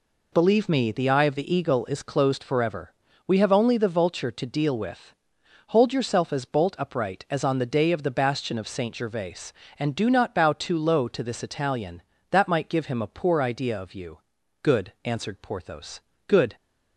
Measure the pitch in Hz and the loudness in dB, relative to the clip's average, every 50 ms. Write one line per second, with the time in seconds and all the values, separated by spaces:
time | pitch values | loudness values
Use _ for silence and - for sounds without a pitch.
0 | _ _ _ _ _ _ _ 175 170 190 208 214 202 - 165 135 120 110 104 - | _ _ _ _ _ _ _ 4 6 6 4 4 2 2 2 2 2 0 0 0
1 | 127 131 131 143 151 147 135 143 139 - 175 180 165 165 139 123 107 - 139 - | 0 2 4 4 4 2 0 -4 -4 -2 -2 0 2 2 0 0 0 -2 -6 -6
2 | - - - 156 139 139 135 - - - 139 123 117 110 101 90 80 - _ _ | -8 -4 0 2 2 2 2 -2 -4 -2 -2 0 0 -2 -4 -8 -12 -14 _ _
3 | _ _ _ _ _ - 190 190 208 185 190 202 226 247 247 226 214 190 165 175 | _ _ _ _ _ 0 4 4 6 6 6 4 6 4 2 2 0 0 2 2
4 | 170 180 - - - 123 - - 139 123 - 151 151 151 131 113 101 85 - - | 0 0 0 -4 -6 -6 -6 -6 -10 -6 -4 -2 -2 0 -2 -2 -6 -8 -8 -14
5 | - - _ _ _ _ _ _ _ _ _ - _ _ - 220 254 240 254 269 | -20 -20 _ _ _ _ _ _ _ _ _ -20 _ _ 4 4 4 4 2 -4
6 | 220 - - 185 165 - 147 135 123 _ - 151 165 196 - - 139 _ - 127 | -2 0 0 0 0 0 -4 -6 -6 _ 2 2 2 2 0 -6 -10 _ -4 -4
7 | 110 98 95 _ - _ 143 135 143 139 131 131 123 117 147 147 156 170 170 151 | -4 -4 -6 _ -8 _ -6 -2 0 0 0 0 -2 0 2 2 2 2 0 0
8 | 143 143 120 147 135 139 139 - - - 123 113 104 - - - 123 113 - - | -2 -4 0 0 0 0 0 -2 -6 -6 -6 -6 -6 -6 -6 -6 -6 -6 -6 -8
9 | 123 110 107 113 98 90 - - - - _ - - - - _ 147 147 135 - | -10 -6 -6 -8 -8 -8 -10 -14 -18 -18 _ -20 -20 -20 -10 _ -4 -4 0 0
10 | 208 240 254 254 240 - _ 185 165 156 147 _ - - 175 160 156 165 165 151 | 2 2 4 2 2 2 _ 2 2 2 2 _ -4 -2 -2 0 2 2 2 2
11 | 123 117 - - 120 117 113 - - 110 - - 147 139 135 120 101 87 87 87 | 0 -2 -4 -6 -8 -8 -8 -8 -10 -10 -6 -4 -4 -4 -4 -4 -6 -10 -12 -16
12 | _ _ _ _ _ _ - 185 202 - 175 160 147 _ - 165 147 - 135 117 | _ _ _ _ _ _ 2 2 2 2 0 -2 -2 _ -4 -4 -2 -2 -4 -4
13 | 107 - _ - - 180 170 151 131 123 120 - 135 120 110 98 95 90 - 98 | -4 -6 _ -4 0 0 2 2 0 -2 -2 -4 -4 -4 -4 -6 -8 -12 -12 -14
14 | 90 82 78 _ _ _ _ _ _ _ _ _ - 156 131 107 95 - _ _ | -12 -14 -14 _ _ _ _ _ _ _ _ _ 2 2 2 2 0 -6 _ _
15 | _ 120 117 113 - 113 98 _ - - 110 92 - - 82 73 - - - - | _ -4 -4 -4 -6 -10 -10 _ -10 -8 -8 -8 -8 -12 -14 -14 -14 -16 -18 -18
16 | _ _ _ _ _ - 208 185 135 107 - _ _ _ _ _ _ _ _ | _ _ _ _ _ 2 4 4 4 2 -4 _ _ _ _ _ _ _ _